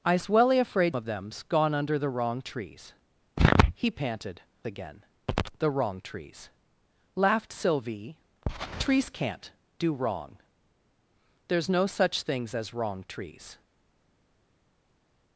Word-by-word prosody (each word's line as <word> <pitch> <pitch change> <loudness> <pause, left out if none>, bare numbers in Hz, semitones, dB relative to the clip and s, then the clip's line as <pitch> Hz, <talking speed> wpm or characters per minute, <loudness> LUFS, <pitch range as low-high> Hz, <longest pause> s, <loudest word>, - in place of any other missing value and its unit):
I's 175 0 +2
welly 240 +5 +7
afraid 185 - +2
of 120 -3 -3
them's 105 -1 -7
gone 155 -2 +2
under 145 +1 0
the 145 0 -1
wrong 120 0 -2
trees!" - - -11 0.8
he 235 - 0
panted, 110 - -6 0.2
again." - - -10 0.6
The 155 - +3
wrong 130 -10 -2
trees!" - - -13 0.7
laughed 195 +4 +3
Sylvie." 130 - -2 0.6
Trees 270 -1 +2
cant - - -6 0.2
do 165 -2 +1
wrong! 125 - -4 1.1
There's 175 -1 0
no 185 0 +4
such 185 -2 +1
things 125 -6 -4
as 110 -2 -5
wrong 105 -6 -5
trees - - -12
145 Hz, 115 wpm, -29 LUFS, 115-180 Hz, 1.1 s, welly